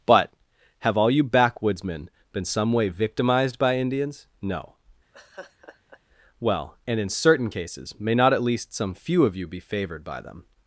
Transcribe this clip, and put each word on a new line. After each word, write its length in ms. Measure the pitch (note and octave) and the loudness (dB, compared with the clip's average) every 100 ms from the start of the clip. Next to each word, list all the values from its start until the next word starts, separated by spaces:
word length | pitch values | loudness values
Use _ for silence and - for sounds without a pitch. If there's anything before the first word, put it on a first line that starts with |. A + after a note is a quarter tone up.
But, 260 | - A2 F2 _ _ _ _ _ | 6 4 4 _ _ _ _ _
have 180 | A#2+ G#2 | 0 4
all 140 | A2 | 4
you 120 | C#3+ | 4
backwoodsmen 840 | C3+ B2+ A#2+ - G#2+ F#2 F#2+ D#2+ F2 _ _ | 2 4 4 2 -2 -2 -6 -8 -12 _ _
been 120 | G2+ | -8
some 280 | F2+ A2 A2 | -4 -2 0
way 160 | A#2 G#2 | 0 0
victimized 720 | F2 A2 - B2 B2+ C3 A#2 | -2 -4 0 2 2 0 0
by 180 | C3 B2+ | 0 0
Indians? 500 | B2+ C3+ C#3+ C#3 _ _ | -2 -2 -4 -8 _ _
No. 340 | G2 F2+ - _ _ _ _ - - - - _ - _ _ - _ _ _ _ | -6 -6 -10 _ _ _ _ -20 -20 -20 -20 _ -20 _ _ -20 _ _ _ _
Well, 380 | A2+ F2+ D2 _ - | -2 -2 -6 _ -4
and 120 | A2+ | -4
in 100 | G2 | -2
certain 400 | - D#3+ D3 A#2 | 2 2 4 0
cases 480 | F#2+ E2 - C2+ - | -6 -10 -12 -16 -8
may 160 | G#2+ | 0
not 180 | A#2 C3 | 4 4
at 100 | B2+ | 4
least 320 | A#2+ A#2 - | 0 -2 -6
some 200 | - G2+ | -6 -6
few 300 | F2+ - F3+ | -6 -2 2
of 120 | B2+ F#2 | 2 0
you 100 | E2+ | -10
be 140 | F2 | -12
favored 440 | - G#2 F#2+ D#2+ | -8 -6 -6 -8
by 160 | D#2+ C2 | -10 -12
them? 240 | - A#1+ - _ | -12 -18 -20 _